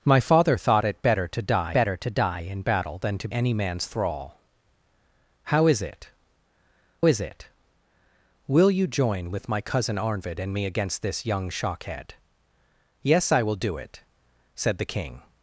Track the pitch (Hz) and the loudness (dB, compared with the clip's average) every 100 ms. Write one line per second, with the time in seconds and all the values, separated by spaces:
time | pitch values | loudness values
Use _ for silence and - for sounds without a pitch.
0 | - 135 - 165 170 120 - 107 107 98 | 6 4 6 4 4 2 4 2 2 0
1 | 120 104 87 - 98 104 82 90 107 92 | 0 0 -2 -6 -2 -2 0 0 0 -2
2 | 123 110 98 85 90 98 98 101 78 87 | -4 0 -2 -2 -6 -4 0 0 -2 -4
3 | 104 98 107 120 123 110 95 87 - 117 | -4 -4 -4 -2 0 0 -2 -4 -6 -2
4 | 92 73 67 - _ _ _ _ _ _ | -2 -2 -10 -16 _ _ _ _ _ _
5 | _ _ _ _ - 151 160 113 92 - | _ _ _ _ 0 4 4 4 -2 -10
6 | - _ _ _ _ _ _ _ _ _ | -20 _ _ _ _ _ _ _ _ _
7 | 170 107 87 - - _ _ _ _ _ | 2 2 -4 -10 -20 _ _ _ _ _
8 | _ _ _ _ - 143 190 190 180 131 | _ _ _ _ 0 4 6 4 0 2
9 | 123 95 87 95 - 107 - 131 120 104 | 0 0 -4 -6 -2 -4 0 -2 0 -2
10 | 110 104 90 85 95 98 98 92 95 - | -2 -4 -4 -6 -4 -2 -2 -2 -4 -4
11 | 104 - 113 98 92 - 104 87 - 69 | -4 -4 -2 -2 -2 -4 -4 -6 -10 -10
12 | - - _ _ _ _ _ _ _ _ | -12 -20 _ _ _ _ _ _ _ _
13 | 135 170 - 143 107 101 107 76 - - | 2 2 4 2 2 -2 -2 -4 -10 -18
14 | _ _ _ _ _ - 120 95 - 107 | _ _ _ _ _ -4 -4 -2 -4 -4
15 | 78 - - _ | -8 -12 -20 _